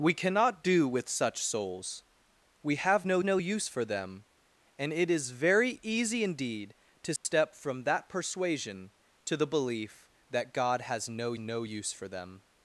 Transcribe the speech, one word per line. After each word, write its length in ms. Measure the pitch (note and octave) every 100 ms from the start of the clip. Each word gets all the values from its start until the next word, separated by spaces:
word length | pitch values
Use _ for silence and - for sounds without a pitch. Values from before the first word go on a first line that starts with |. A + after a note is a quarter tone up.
We 140 | D#3
cannot 480 | E3+ F#3 G3 A#3+ F#3
do 240 | F3+ F3+ C#3
with 200 | B2 -
such 300 | - B2 -
souls; 640 | - A2 G2 F#2 - - _ _ _ _ _ _
we 140 | D3+ C#3+
have 280 | F3+ G3+
no 160 | F#3 F#3
no 160 | G3 F#3+
use 320 | F3 G#3 -
for 160 | C3
them, 400 | A2 G2+ F#2+ F#2+ - _ _ _ _ -
and 120 | C#3+
it 200 | D#3+ F3
is 320 | E3 B2+ B2
very 360 | D#3+ G3+ B3 -
easy 420 | A3 A3+ A#3 A#3
indeed 500 | G#3 D3 B2+ A2 G2+ - _ _
to 100 | -
step 420 | D3+ - D#3+ D#3
from 300 | - D3 B2+
that 240 | B2+ E3 -
persuasion 840 | F#3 E3 F#3 F3+ D3 A2+ G2 F#2 _ _ _ -
to 100 | D3+
the 160 | D3
belief 560 | D#3 B2+ A#2 G#2+ - - _ _
that 240 | B2 A#2+
God 260 | C3+ B2 B2
has 260 | B2 A#2 A2+
no 280 | A2+ A#2+ A#2
no 280 | A2 A#2
use 280 | A2+ G#2+ G2+
for 160 | - G2
them. 380 | F#2 F#2 F#2+ _ _